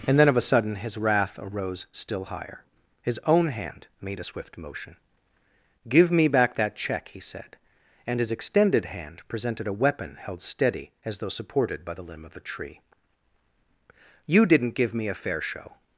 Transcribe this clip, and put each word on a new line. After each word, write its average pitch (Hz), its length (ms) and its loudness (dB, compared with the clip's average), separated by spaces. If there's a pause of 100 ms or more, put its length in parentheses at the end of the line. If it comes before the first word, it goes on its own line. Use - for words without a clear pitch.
And 139 120 6
then 147 100 8
of 127 80 4
a 120 40 4
sudden 107 340 2
his 101 220 -8
wrath 104 440 0
arose 98 500 -8
still 95 340 -6
higher. - 380 -12 (380)
His 120 240 -4
own 170 220 4
hand 110 400 -8 (140)
made 98 180 -6
a - 60 -6
swift - 340 -10
motion. - 400 -12 (920)
"Give 165 220 6
me 165 180 4
back 127 260 4
that 107 220 -2
check," - 320 -4
he 95 120 -14
said, - 360 -10 (500)
and 120 120 -2
his 113 120 0
extended 143 560 2
hand 82 420 -12
presented 110 380 -4
a 101 60 -2
weapon 104 480 -2
held 90 200 -10
steady - 520 -2 (120)
as 110 140 -6
though 104 100 -6
supported 101 560 -2
by 85 100 -8
the 90 80 -12
limb 80 220 -14
of 78 120 -18
a - 40 -14
tree. - 400 -10 (1400)
"You 202 220 6
didn't 123 300 4
give 117 180 0
me 110 140 -2
a 95 60 -4
fair 85 260 -4
show." - 380 -10 (180)